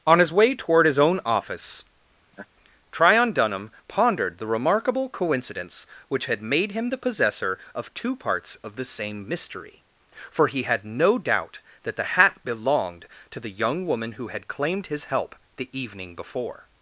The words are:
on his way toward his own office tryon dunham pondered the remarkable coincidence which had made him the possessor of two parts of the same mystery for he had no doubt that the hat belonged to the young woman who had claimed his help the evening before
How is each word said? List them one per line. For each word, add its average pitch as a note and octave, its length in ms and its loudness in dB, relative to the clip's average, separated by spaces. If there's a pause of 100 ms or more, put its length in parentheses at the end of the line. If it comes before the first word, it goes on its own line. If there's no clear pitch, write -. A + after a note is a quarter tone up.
on D#3+ 120 8
his E3+ 160 4
way A3+ 220 6
toward E3 320 4
his C3+ 100 4
own D#3+ 260 4
office - 600 -4 (1120)
tryon G#3 400 4
dunham A2 380 0 (180)
pondered E3 480 0
the A2 100 -6
remarkable G#3+ 600 0
coincidence B2+ 760 -4 (220)
which C3 180 -2
had A2 160 -2
made D#3+ 300 -2
him A#3 180 -4
the B3+ 140 -6
possessor A2 560 0 (160)
of - 180 -8
two B3+ 220 -4
parts - 400 -4
of G#2+ 220 -12
the B2+ 80 -6
same G#2 420 -8
mystery - 560 -10 (460)
for D3 180 4
he C3 160 -4
had A2 200 0
no D3+ 340 2
doubt G#2+ 420 -2 (240)
that A2 120 -6
the - 240 -2
hat - 240 4
belonged A2+ 600 -2 (240)
to - 100 -10
the A2 120 -10
young A#2+ 340 -2
woman A#2 280 -4
who G#2+ 160 -8
had G2+ 180 -10
claimed F3+ 400 -4
his D3 180 -6
help A2+ 300 -4 (220)
the B2+ 200 -8
evening G2 380 -10
before - 540 -8 (120)